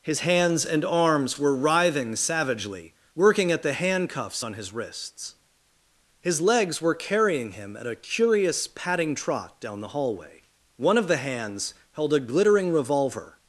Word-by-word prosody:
His 155 -2 -2
hands 175 0 +3
and 155 -1 0
arms 155 -7 +2
were 145 -1 +2
writhing 150 -4 +2
savagely, 105 - -2 0.2
working 200 0 +5
at 160 - 0
the 145 - -1
handcuffs 180 +3 -2
on - - -7
his - - -11
wrists. - - -10 0.9
His 175 -2 0
legs 200 -7 +2
were 165 -1 +2
carrying 190 - 0
him 100 +1 -14
at 120 - -11
a 115 - -6
curious, 200 - +1
padding 170 -5 -2
trot - - -5
down 100 0 -10
the 105 - -11
hallway. 145 -2 -6 0.3
One 210 - +3
of 235 - +1
the 175 -3 +3
hands 110 -7 -5 0.2
held 150 0 -2
a 150 - +5
glittering 185 - +3
revolver. 140 -6 -1
155 Hz, 155 wpm, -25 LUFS, 125-175 Hz, 0.9 s, working